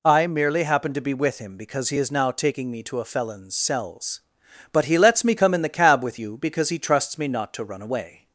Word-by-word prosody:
"I 155 +1 +6
merely 155 0 +1
happen 150 -1 0
to 145 - -4
be 140 0 -3
with 135 0 -1
him, 100 -5 -14
because 120 +5 -4
he 145 - -1
is 140 -1 -1
now 135 -3 +1
taking 135 -2 -2
me 115 -1 -9
to 125 - -5
a - - -6
felon's 105 -7 -6
cells. - - -3 0.5
But 155 -1 +3
he 165 +2 +3
lets 230 +5 +7
me 230 -1 +4
come 195 -4 +3
in 175 - 0
the 155 - 0
cab 170 -6 +5
with 120 -1 -7
you, 110 -1 -9
because 160 0 -2
he 170 -1 -3
trusts 145 +1 +1
me 150 -2 -3
not 115 -5 -5
to - - -7
run 100 -2 -12
away." 105 -8 -7
140 Hz, 250 wpm, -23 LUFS, 120-155 Hz, 0.5 s, lets